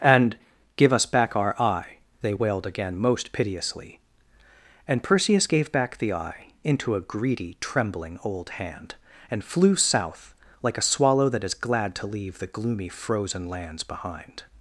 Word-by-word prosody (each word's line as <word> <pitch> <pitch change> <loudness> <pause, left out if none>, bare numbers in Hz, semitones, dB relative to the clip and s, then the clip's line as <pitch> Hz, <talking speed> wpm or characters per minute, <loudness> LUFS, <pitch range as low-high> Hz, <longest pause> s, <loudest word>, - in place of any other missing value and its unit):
And 125 -5 +7 0.4
"Give 140 -2 +8
us 125 - +5
back 120 -4 +2
our 100 -1 +1
eye!" - - -1 0.2
they 105 - -1
wailed 100 -2 -1
again 95 -4 -5
most 120 +3 0
piteously, 95 -4 -4 0.9
and 130 -3 0
Perseus 195 +1 +5
gave 155 -5 +1
back 125 -3 0
the 110 -3 -2
eye 85 0 -8
into 135 -6 0
a 100 - -1
greedy 105 -3 -4
trembling 85 -4 -3
old 95 -5 -6
hand, - - -10 0.4
and 100 - -4
flew 190 - +4
south - - +2 0.3
like - - -1
a - - -3
swallow 135 0 +5
that 115 -6 -3
is 95 - -2
glad 115 -6 -2
to 105 - -6
leave 100 -3 -8
the 95 - -7
gloomy 105 -1 -5
frozen 95 -3 -4
lands 85 -3 -7
behind. - - -11
110 Hz, 160 wpm, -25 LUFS, 95-130 Hz, 0.9 s, Give